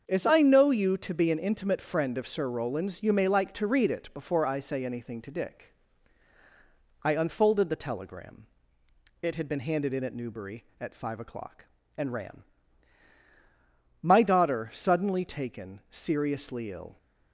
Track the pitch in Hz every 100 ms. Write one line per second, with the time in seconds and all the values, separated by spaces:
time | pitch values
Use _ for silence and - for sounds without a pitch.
0 | - 185 339 320 285 269 285 233 190 190
1 | - 165 165 160 185 214 196 190 - 175
2 | 135 123 120 - 135 123 120 147 196 175
3 | 214 202 190 196 202 - 208 269 202 107
4 | - 143 - 170 139 139 - 139 127 123
5 | 117 117 110 160 143 - - _ _ _
6 | _ _ _ _ - - _ _ _ _
7 | 156 156 160 - 214 202 175 120 - 104
8 | 95 90 - - 107 _ _ _ _ _
9 | _ _ 170 156 147 143 127 156 143 131
10 | 127 120 120 107 98 117 _ _ 123 -
11 | 117 110 117 - - - - _ _ -
12 | 139 120 95 - _ _ _ _ _ _
13 | _ _ _ _ _ _ _ _ _ _
14 | 160 202 202 185 165 120 113 - - 175
15 | 202 185 180 - 127 113 92 98 _ -
16 | - 147 147 139 - 123 110 87 82 -
17 | _ _ _